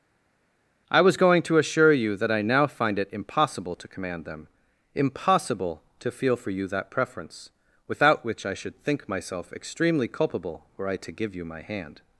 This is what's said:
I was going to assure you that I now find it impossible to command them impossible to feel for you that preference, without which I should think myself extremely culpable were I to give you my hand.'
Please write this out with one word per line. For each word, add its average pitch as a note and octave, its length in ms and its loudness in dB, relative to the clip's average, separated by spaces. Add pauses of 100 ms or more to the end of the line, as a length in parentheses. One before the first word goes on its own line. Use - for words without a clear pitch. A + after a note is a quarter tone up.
(880)
I D#3 120 6
was F#3 160 6
going F3 260 6
to D#3+ 140 2
assure D#3 340 6
you A2 240 2
that G#2+ 140 -2
I G#2+ 140 2
now C3+ 240 2
find G#2 320 -2
it G2 120 -2
impossible G2 640 -4
to - 140 -14
command F2+ 360 -8
them D#2 240 -12 (460)
impossible B2+ 880 0 (180)
to B2 100 -4
feel B2+ 280 0
for - 140 -8
you F#2+ 160 -4
that G2 220 -4
preference, - 600 -6 (360)
without D3 380 2
which A2+ 220 -6
I G2 80 -4
should - 280 -12
think - 280 -4
myself F#2 420 -8
extremely D#3+ 560 -2
culpable F#2 600 -6 (100)
were F#2+ 100 -4
I F#2+ 80 -2
to - 160 -12
give G2 240 -6
you F2 80 -8
my D#2+ 160 -12
hand.' F2 400 -10 (200)